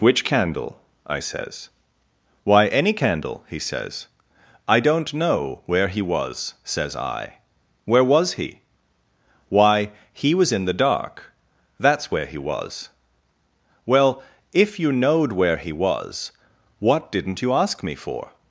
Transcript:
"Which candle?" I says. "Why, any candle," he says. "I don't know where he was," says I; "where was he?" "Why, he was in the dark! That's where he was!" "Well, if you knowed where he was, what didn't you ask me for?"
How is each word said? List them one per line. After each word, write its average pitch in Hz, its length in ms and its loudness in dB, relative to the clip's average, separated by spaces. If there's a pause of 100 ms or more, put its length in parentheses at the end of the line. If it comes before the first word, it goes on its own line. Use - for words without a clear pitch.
"Which 127 240 4
candle?" 82 540 -2 (260)
I 73 140 -4
says. - 500 -10 (760)
"Why, 104 260 6
any 156 220 2
candle," 82 560 -2
he 80 120 -8
says. - 480 -8 (600)
"I 113 120 4
don't 151 340 0
know 113 540 -2
where 92 220 2
he 98 120 -4
was," 76 640 -4
says 73 320 -6
I; 58 400 -8 (500)
"where 123 180 4
was 156 300 2
he?" - 280 -8 (880)
"Why, 104 420 4 (200)
he 143 220 0
was 180 180 2
in 98 140 0
the 92 80 0
dark! 92 580 -2 (480)
That's 143 300 2
where 78 160 -2
he 76 140 -12
was!" 69 500 -8 (960)
"Well, 131 380 2 (300)
if 202 260 2
you 156 120 0
knowed 135 420 2
where 87 240 2
he 80 140 -8
was, 76 600 -4 (480)
what 139 320 0
didn't 95 320 -4
you 123 100 0
ask 180 300 -2
me 80 100 -6
for?" 67 380 -10 (200)